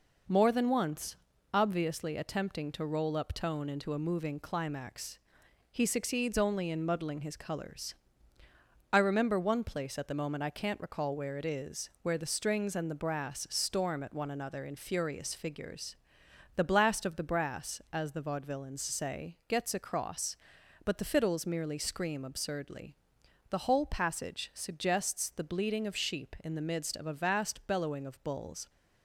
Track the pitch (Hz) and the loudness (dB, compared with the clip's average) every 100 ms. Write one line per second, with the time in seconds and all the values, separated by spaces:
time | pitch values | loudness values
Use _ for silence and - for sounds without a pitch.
0 | _ _ - 190 226 240 247 254 165 151 | _ _ 2 8 8 6 4 4 2 -2
1 | - - _ _ _ 202 214 175 160 156 | -8 -12 _ _ _ 4 4 4 2 0
2 | 160 151 - 196 196 - 147 147 156 156 | -4 -4 -2 -2 -2 -2 -6 -4 0 2
3 | 156 156 147 - 170 151 143 143 151 147 | 2 0 -2 -2 -2 -2 -2 -4 -2 0
4 | 160 175 156 143 - 175 160 139 127 - | 0 0 0 -4 -4 -2 -2 -4 -8 -10
5 | - - _ - - _ _ - 233 240 | -12 -12 _ -20 -20 _ _ 2 2 2
6 | - 247 240 214 208 202 175 160 160 170 | 0 0 2 4 4 2 0 0 0 0
7 | 160 147 147 - - 151 - - - - | -2 -4 -6 -8 -6 -6 -6 -10 -10 -12
8 | _ _ - - - - _ _ _ 196 | _ _ -20 -20 -20 -20 _ _ _ 4
9 | 196 202 233 202 180 233 220 151 139 - | 6 4 4 2 2 0 0 -4 -4 -6
10 | - 143 147 147 147 - 208 208 165 - | -4 -2 0 0 -2 -2 -4 -4 -6 -4
11 | 143 143 139 143 160 143 147 - - _ | -2 -2 -4 -2 -2 -4 -4 -8 -10 _
12 | 170 165 160 - 214 214 202 185 165 147 | -2 0 0 0 2 2 2 0 -2 -2
13 | 160 156 135 135 - - - 196 180 147 | 0 0 -2 -6 -4 -2 0 2 2 0
14 | 135 147 143 143 135 143 139 143 - 180 | -4 -4 -4 -4 -6 -6 -8 -10 -2 0
15 | 160 - - - 165 151 - - - - | 0 -2 -6 -4 -6 -6 -10 -8 -10 -12
16 | _ - - - - - 165 196 220 214 | _ -20 -20 -20 -4 0 6 8 6 4
17 | 190 165 151 170 151 127 - - - 160 | -2 -4 0 0 0 -2 -8 -10 -4 -2
18 | 156 147 147 143 139 139 135 139 - - | -2 -4 -2 -4 -2 -6 -6 -6 -4 -2
19 | 143 131 160 170 _ - - 196 - 160 | -2 -2 -8 -12 _ 0 2 -4 -2 -2
20 | - - - - - - - - - 196 | -2 -4 -6 -6 -18 -20 -20 -4 -2 0
21 | - 294 220 165 180 165 156 147 - - | 4 6 6 4 0 0 -2 -2 -4 -2
22 | 170 147 131 139 - 147 139 - - - | -2 -2 -4 -4 -4 -4 -6 -12 -12 -16
23 | _ _ - _ _ 185 - 262 294 - | _ _ -20 _ _ -2 4 4 4 2
24 | 170 - - - - - - 165 185 185 | 2 0 -6 -6 -10 -8 -8 0 2 4
25 | - - - - 156 175 214 220 214 - | 2 -2 -4 -4 -2 0 2 2 0 -2
26 | - 160 131 - 160 160 156 165 156 - | -2 -2 -6 -8 -4 -2 0 -2 -2 -4
27 | 156 147 175 202 214 - - 190 160 143 | -6 0 2 2 0 -6 -2 0 0 -2
28 | 135 - 151 135 117 - - _ _ _ | -6 -6 -6 -4 -6 -10 -14 _ _ _